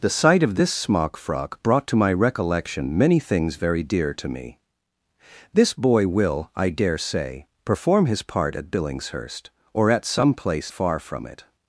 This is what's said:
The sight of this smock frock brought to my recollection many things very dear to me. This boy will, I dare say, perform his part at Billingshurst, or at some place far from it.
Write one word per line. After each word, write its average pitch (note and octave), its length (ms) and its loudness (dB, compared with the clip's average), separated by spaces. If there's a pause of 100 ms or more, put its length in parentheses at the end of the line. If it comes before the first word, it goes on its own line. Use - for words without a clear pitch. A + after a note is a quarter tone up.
The C#3 80 0
sight E3+ 320 4
of A2 140 0
this F3 180 0
smock E2 420 0
frock C#2+ 460 -8
brought B2+ 280 2
to - 80 0
my G2 160 4
recollection E2+ 840 -2
many D#3 220 4
things E2 380 -2
very E2+ 260 -2
dear D#2 300 -2
to - 160 -10
me. B1+ 280 -10 (960)
This A3+ 200 4
boy A2+ 340 4
will, E2+ 480 0
I F#2+ 140 0
dare E2+ 280 0
say, C2+ 500 -6 (180)
perform F3 400 2
his A2 180 -2
part D2+ 320 -4
at D2 160 -10
Billingshurst, C2+ 800 -8 (220)
or A2 180 2
at A#2 140 0
some C#3 300 2
place D#2 380 -4
far E2+ 320 -2
from A#1 260 -12
it. A#1+ 160 -18 (260)